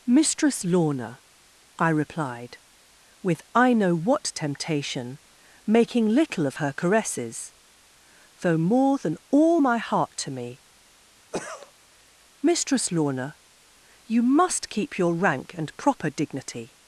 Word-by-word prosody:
'Mistress 280 -1 +3
Lorna, 155 - -1 0.6
I 165 - +3
replied, 145 -6 -4 0.6
with 170 -4 -2
I 245 +2 +6
know 190 -7 +3
what 265 - 0
temptation, 140 -3 -5 0.5
making 230 0 +3
little 225 - +2
of 135 - -7
her 145 -3 -3
caresses, 175 - -2 0.9
though 170 -3 +2
more 260 +11 +3
than 165 - -4
all 320 +3 +5
my 245 -5 +3
heart - - -2
to 155 - -5
me: 125 +1 -11 1.8
'Mistress 285 - +2
Lorna, 145 -4 -2 0.7
you 235 0 +1
must 305 +9 +3
keep 210 - -5
your 170 -2 +2
rank 180 0 -1
and 155 -4 -8
proper 255 - -1
dignity. 135 -5 -8
175 Hz, 115 wpm, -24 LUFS, 145-245 Hz, 1.8 s, I